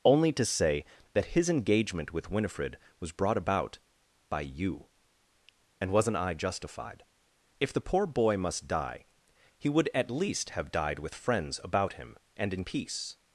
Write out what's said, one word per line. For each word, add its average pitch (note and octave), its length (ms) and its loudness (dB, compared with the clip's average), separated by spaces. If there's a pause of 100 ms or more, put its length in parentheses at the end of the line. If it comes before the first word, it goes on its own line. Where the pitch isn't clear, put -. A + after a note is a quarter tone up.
'Only D3+ 300 8
to B2+ 120 2
say D2+ 400 2 (280)
that G2+ 140 2 (100)
his E3+ 120 4
engagement G#2+ 640 2
with E2 180 -4
Winifred F2+ 460 -2 (220)
was E2+ 120 -8
brought G2+ 260 0
about F#2 420 -2 (500)
by D2+ 120 -2
you.' D2+ 460 -4 (920)
'And F#2+ 120 -2
wasn't G#2+ 260 4
I F2+ 160 -2
justified? - 720 -8 (560)
If - 140 0
the - 80 0
poor G3 240 2
boy A2+ 320 4
must F2 300 -2
die, C#2 380 -4 (520)
he - 100 -4
would D3+ 260 4
at B2 160 0
least C#3+ 420 -4
have D#2 200 -4
died D2+ 280 -2
with D2+ 140 -8
friends F#2 500 -2
about G2 300 0
him, A#1+ 240 -16 (180)
and G2+ 180 -2
in F#2 100 -4
peace. - 540 -6 (200)